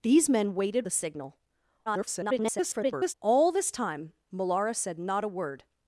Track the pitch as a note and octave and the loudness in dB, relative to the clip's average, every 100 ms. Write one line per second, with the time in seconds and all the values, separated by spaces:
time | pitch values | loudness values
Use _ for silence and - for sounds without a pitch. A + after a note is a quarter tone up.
0 | A3+ D4+ D4+ A#3 G#3 F#3 G3 A#3 A3+ - | 6 6 6 2 2 0 0 0 -2 -4
1 | E3 D3 C#3 _ _ _ _ _ A3 G3+ | -4 -8 -12 _ _ _ _ _ -4 -4
2 | F#3 - G3+ B3 A3 - F4 - B3+ D3+ | -4 -4 0 0 0 -2 -4 -2 -2 0
3 | F4+ - G#3 B3+ E4 F4+ F#4 - G#3 D3+ | -4 -2 2 6 4 2 -4 -4 -4 -4
4 | D#3+ _ _ F#3 F#3 F3+ G#3+ A3+ G3 E3 | -10 _ _ -4 0 0 0 -2 -6 -6
5 | F3+ G3 G#3 F#3 D#3 C3+ _ _ | -2 -2 -2 -4 -6 -8 _ _